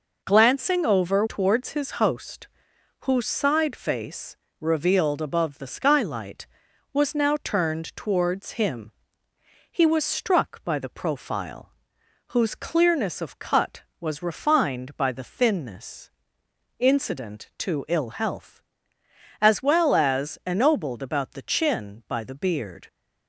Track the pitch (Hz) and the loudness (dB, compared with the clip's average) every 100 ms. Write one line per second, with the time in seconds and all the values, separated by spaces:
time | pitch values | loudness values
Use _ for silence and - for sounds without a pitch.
0 | _ _ - 208 226 269 - 359 277 196 | _ _ 4 6 6 4 0 0 4 2
1 | 175 196 214 - 190 233 - - 277 - | 4 0 0 0 2 2 0 -6 -6 0
2 | 208 120 - - - _ _ _ _ _ | 0 0 -10 -18 -20 _ _ _ _ _
3 | - 254 - - 285 311 311 - - 123 | 0 0 0 -2 0 2 -2 -4 -4 -4
4 | 110 - - - _ _ 160 156 170 190 | -6 -12 -16 -20 _ _ -2 0 2 2
5 | 156 147 151 170 160 - 131 - 269 294 | 2 -2 -2 0 -2 -4 -12 -2 2 2
6 | 196 120 101 - - _ _ _ _ 277 | 0 -6 -8 -14 -20 _ _ _ _ -2
7 | 294 294 285 294 - 196 160 160 165 - | -2 0 0 0 -2 -2 0 -4 -8 -8
8 | 214 185 175 190 - - 202 123 101 _ | -2 0 0 -2 -8 -2 -2 -2 -12 _
9 | _ _ _ _ _ _ _ - 320 320 | _ _ _ _ _ _ _ 2 4 4
10 | - - - 370 - - - 147 127 - | -2 -6 2 2 2 -8 -4 -4 -4 -4
11 | 170 143 - 107 87 55 - _ _ _ | -4 -4 -4 -4 -4 -10 -18 _ _ _
12 | _ _ _ 247 226 - - 330 349 330 | _ _ _ 0 0 -2 -2 2 2 2
13 | 190 - 160 - - 269 - - _ _ | -2 -4 -10 -10 0 0 0 -8 _ _
14 | 165 151 175 - - 302 170 127 131 - | -6 -4 -6 -2 2 2 2 -4 -10 -2
15 | 135 123 127 - 240 196 127 90 - - | -2 -2 -12 0 0 0 -4 -12 -16 -18
16 | - _ _ _ _ _ _ _ 254 277 | -20 _ _ _ _ _ _ _ 4 4
17 | - 139 110 107 - - - 151 127 165 | 0 -6 -8 -12 -16 -8 -4 -4 0 -2
18 | 117 - 214 98 - _ _ _ _ _ | -2 -4 -4 -4 -12 _ _ _ _ _
19 | _ _ - - 214 208 269 339 330 180 | _ _ -20 4 4 4 2 4 4 4
20 | 143 131 147 - - 180 277 285 151 120 | 4 2 -2 -8 -4 2 2 2 -2 -6
21 | 135 147 135 - - - 285 180 101 104 | -4 -4 -4 -10 -6 0 0 0 -4 -12
22 | _ 120 110 135 190 160 101 87 - _ | _ -6 -6 -4 -2 -2 -4 -10 -20 _
23 | _ _ | _ _